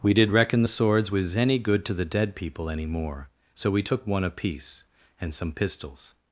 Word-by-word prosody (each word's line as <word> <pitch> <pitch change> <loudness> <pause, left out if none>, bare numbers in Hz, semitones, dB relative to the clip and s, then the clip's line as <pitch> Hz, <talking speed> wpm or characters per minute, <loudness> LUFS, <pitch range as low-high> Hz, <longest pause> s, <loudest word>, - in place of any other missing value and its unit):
We 100 0 +5
did 110 -1 +6
reckon 115 +2 +5
the 115 - +4
swords 110 -2 +3
was 95 -2 -1
any 125 +3 +3
good 105 -3 +1
to - - -2
the 90 -1 -2
dead 105 +4 -1
people 85 -3 -7
any 80 0 -5
more, 80 -4 -6 0.2
so - - -2
we 100 0 +2
took 125 +5 -2
one 100 -2 0
apiece, 90 -2 -5 0.4
and 80 -3 -6
some 80 +1 -2
pistols. - - -5
100 Hz, 210 wpm, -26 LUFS, 85-110 Hz, 0.4 s, did